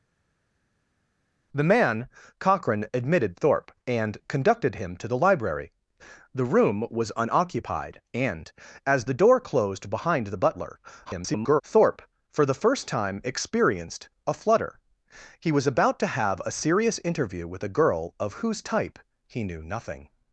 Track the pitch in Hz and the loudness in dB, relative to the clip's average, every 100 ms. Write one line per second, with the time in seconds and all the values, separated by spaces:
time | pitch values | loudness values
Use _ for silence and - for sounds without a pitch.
0 | _ _ _ _ _ _ _ _ _ _ | _ _ _ _ _ _ _ _ _ _
1 | _ _ _ _ _ 139 156 233 160 110 | _ _ _ _ _ 0 4 4 4 0
2 | 123 - - _ 190 190 - 107 104 127 | -6 -16 -20 _ 2 2 2 -2 -2 -4
3 | 123 175 107 87 156 98 - _ - 120 | 0 0 0 0 2 2 -2 _ -4 -2
4 | 107 - - 143 135 233 143 98 90 90 | -2 -6 -6 0 2 2 0 -4 -10 -10
5 | - 127 180 175 104 73 71 _ _ _ | -6 0 2 2 0 -4 -8 _ _ _
6 | - - _ 127 123 208 196 104 113 113 | -20 -20 _ -4 0 4 2 0 -4 -4
7 | 107 110 113 151 175 117 - 82 73 - | -4 -2 0 0 0 -4 -4 -6 -6 -14
8 | _ 117 127 82 - _ - - - 139 | _ -4 -4 -4 -12 _ -20 -8 0 0
9 | 113 131 208 254 - 135 101 95 101 107 | 0 4 6 6 2 0 0 -4 -6 -4
10 | 165 156 101 98 151 92 85 - - - | -2 -2 -2 0 0 0 -12 -12 -20 -20
11 | - 90 87 107 117 147 - 214 156 - | -10 -10 -4 -2 2 2 4 4 4 2
12 | - _ _ - 139 131 226 269 - 131 | -20 _ _ 0 0 2 2 0 -2 -2
13 | 98 98 123 - - 226 190 92 82 - | -2 -4 -6 -8 -4 2 2 0 -8 -14
14 | - _ - 151 214 220 85 - _ _ | -18 _ -6 -4 2 2 0 -10 _ _
15 | _ - - _ 165 143 135 120 220 262 | _ -20 -20 _ 0 2 2 2 2 2
16 | 190 127 104 95 - - 151 180 226 - | -4 0 -2 -2 -6 -4 0 2 0 -2
17 | 170 165 117 92 85 92 104 101 151 85 | -4 -2 -4 -4 -8 -8 -4 2 2 2
18 | 85 _ 104 - 226 214 - 214 - - | -4 _ -6 -4 -4 -4 -4 -4 -4 -10
19 | _ _ _ 127 101 82 78 110 - 69 | _ _ _ -8 -6 -8 -8 -10 -8 -14
20 | 73 _ _ | -16 _ _